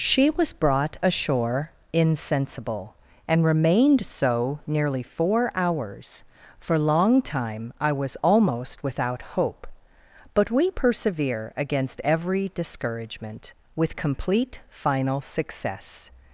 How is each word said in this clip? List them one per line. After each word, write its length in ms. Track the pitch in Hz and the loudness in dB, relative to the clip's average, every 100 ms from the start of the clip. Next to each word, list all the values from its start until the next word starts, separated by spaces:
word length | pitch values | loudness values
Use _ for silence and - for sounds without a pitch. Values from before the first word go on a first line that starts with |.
She 280 | - - 277 | 2 4 4
was 200 | 311 339 | 4 -2
brought 460 | - 151 135 151 - | 2 2 2 0 0
ashore 680 | 185 170 - 131 117 127 156 _ _ | 0 0 0 0 0 -2 -4 _ _
insensible, 1000 | 165 160 156 - 143 139 - 117 107 98 _ _ _ - | 2 2 2 0 0 0 -4 -6 -6 -8 _ _ _ 0
and 180 | 165 | 4
remained 580 | 160 156 160 190 277 269 | 4 4 4 6 6 4
so 560 | - - 131 120 123 147 | 2 0 0 2 0 -4
nearly 380 | - 151 147 131 | -4 -2 0 -2
four 480 | 120 - 170 226 240 | -6 -2 0 2 0
hours. 720 | - 175 160 104 107 - - - - - - | 0 -2 -2 -4 -8 -14 -14 -18 -20 -20 -16
For 220 | - 165 | 0 2
long 420 | 151 156 202 262 | 4 4 4 4
time 500 | - 143 117 110 117 - | 2 -4 -4 -6 -10 -4
I 120 | 151 | -2
was 260 | 139 139 - | 0 -4 0
almost 600 | 160 214 196 120 131 - | 4 4 4 0 -8 -6
without 380 | 139 139 123 123 - - | -6 -2 -4 -4 -6 -2
hope, 300 | 135 - - - _ - _ - - | -2 -2 -16 -16 _ -20 _ -20 -2
but 160 | - 208 | 0 2
we 220 | 240 370 | 2 0
persevere 800 | - 247 226 220 160 139 113 110 - | 2 0 2 -2 0 -2 -2 -6 -6
against 420 | 143 139 131 - | -2 -2 -2 -2
every 480 | - 160 175 190 196 | 0 0 0 -2 -2
discouragement, 960 | - 170 - 123 117 113 - 107 110 - - _ - | -4 -6 -4 -6 -6 -8 -10 -12 -12 -16 -20 _ -2
with 220 | 160 - | -2 0
complete 640 | 151 135 - 208 262 - - | -2 -2 0 0 0 -8 -20
final 500 | - 147 135 131 135 | -4 0 0 0 -2
success. 880 | - - 151 - 113 95 - - - - - | -4 -6 -6 -6 -6 -6 -10 -10 -12 -18 -20